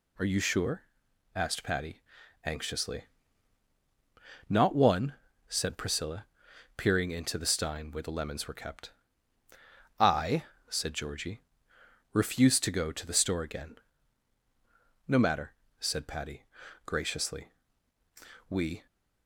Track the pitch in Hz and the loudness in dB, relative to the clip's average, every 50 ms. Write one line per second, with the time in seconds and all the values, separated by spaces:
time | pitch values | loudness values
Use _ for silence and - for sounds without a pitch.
0 | _ _ _ - 98 101 95 98 - - - 98 87 110 156 - _ _ _ _ | _ _ _ -2 0 2 2 2 0 2 2 2 0 0 -4 -6 _ _ _ _
1 | _ _ _ _ _ _ _ 95 87 - - - - - 87 71 73 80 - - | _ _ _ _ _ _ _ -4 -2 -2 -4 -6 -4 -4 -4 -4 -4 -8 -12 -16
2 | _ _ - - - - _ _ - 80 80 71 - - - - - - 67 - | _ _ -20 -20 -20 -20 _ _ -6 -6 -4 -4 -6 -6 -4 -4 -4 -4 -6 -10
3 | - _ _ _ _ _ _ _ _ _ _ _ _ _ _ _ _ _ _ _ | -10 _ _ _ _ _ _ _ _ _ _ _ _ _ _ _ _ _ _ _
4 | _ _ _ - - - - - - - 98 104 127 175 - 139 139 117 92 90 | _ _ _ -20 -20 -20 -20 -20 -6 2 4 6 6 6 6 8 8 8 8 6
5 | 131 143 - - _ _ _ _ _ _ - - - 87 - - - - - - | 0 -2 -4 -10 _ _ _ _ _ _ -4 -2 -2 -2 -4 -6 -4 -4 -2 -2
6 | 80 78 80 107 - _ _ _ _ - - - - _ _ - - 104 95 92 | -2 -4 -8 -10 -12 _ _ _ _ -20 -20 -20 -20 _ _ 2 4 4 4 4
7 | 90 90 82 85 82 - - 85 82 - - - 87 78 76 78 78 78 78 78 | 2 0 -4 -6 -6 -4 -4 -2 0 0 0 0 0 -4 -4 -6 -10 -8 -8 -8
8 | 76 - 80 80 78 73 73 73 - - 73 - - - - - - - _ _ | -6 -4 -4 -4 -4 -4 -6 -8 -8 -10 -10 -10 -12 -12 -12 -12 -18 -20 _ _
9 | _ _ _ _ _ _ _ _ _ _ - - - - - - - _ _ _ | _ _ _ _ _ _ _ _ _ _ -20 -20 -20 -20 -20 -20 -20 _ _ _
10 | 113 98 78 78 78 85 131 160 - - - _ _ - - - - 80 73 - | 4 6 6 4 0 0 -2 -2 -2 -8 -20 _ _ -6 -6 -4 -4 -4 -6 -6
11 | 76 73 73 73 - 85 104 - _ _ _ _ _ _ _ - - - - _ | -8 -8 -8 -8 -8 -10 -10 -10 _ _ _ _ _ _ _ -20 -20 -20 -20 _
12 | _ _ - 110 104 - - - 127 131 - - - 110 90 92 82 78 80 - | _ _ 2 2 2 2 4 6 6 8 8 4 0 0 -2 -2 -2 -2 -4 -8
13 | - 85 85 - - - 92 85 80 76 - - - - - - _ _ _ _ | -8 0 2 2 2 2 0 -2 -2 -6 -8 -10 -10 -12 -16 -20 _ _ _ _
14 | _ _ _ _ _ _ _ _ _ _ _ _ _ _ _ _ _ _ _ _ | _ _ _ _ _ _ _ _ _ _ _ _ _ _ _ _ _ _ _ _
15 | _ - 135 131 110 82 78 73 73 - _ _ _ _ _ _ - - - 78 | _ 2 4 4 4 4 2 -2 -6 -12 _ _ _ _ _ _ -6 -4 -4 -4
16 | 73 - - 78 71 78 71 - - _ _ - - - - - _ - 82 78 | -6 -6 -8 -8 -8 -8 -12 -16 -18 _ _ -20 -20 -20 -20 -18 _ -4 -4 -2
17 | 76 - - 76 - - - - - - _ _ _ _ _ _ _ _ _ _ | -2 -2 -4 -4 -4 -4 -6 -10 -12 -14 _ _ _ _ _ _ _ _ _ _
18 | _ _ _ - - - - - _ _ 95 95 85 80 85 - - _ _ _ | _ _ _ -20 -20 -20 -20 -20 _ _ -2 0 0 0 -2 -8 -12 _ _ _
19 | _ _ _ _ _ | _ _ _ _ _